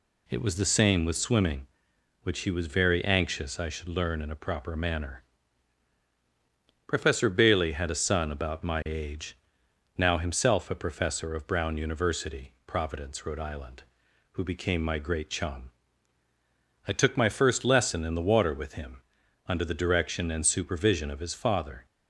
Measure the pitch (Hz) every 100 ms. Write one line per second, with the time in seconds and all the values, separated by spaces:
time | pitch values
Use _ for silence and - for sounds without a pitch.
0 | _ _ _ 123 117 87 98 - 104 92
1 | 82 85 - 117 90 69 - _ _ _
2 | _ _ - - 104 87 82 95 92 87
3 | - 95 85 - 73 - 82 - 87 87
4 | 85 80 76 78 - 80 - 80 85 80
5 | 69 67 _ _ _ _ _ _ _ _
6 | _ _ _ _ _ _ _ _ - 143
7 | 160 - 117 92 113 98 82 76 85 78
8 | - 95 78 73 78 78 85 80 78 78
9 | 76 76 - - _ _ _ _ _ -
10 | 90 85 85 - 127 101 - 90 87 -
11 | 82 - 80 80 - 87 80 78 78 78
12 | 87 78 80 69 67 _ - 90 78 -
13 | 71 - - 76 76 73 69 64 - _
14 | _ _ _ - 92 87 - 87 80 78
15 | 78 82 78 - 82 69 65 _ _ _
16 | _ _ _ _ _ _ _ _ - -
17 | 135 - 110 - 135 - 120 131 - 85
18 | 80 82 87 113 85 69 71 - 67 67
19 | _ _ _ _ - 87 82 82 87 87
20 | 82 - 85 80 82 - 87 87 104 85
21 | 73 73 85 - 120 95 76 65 _ _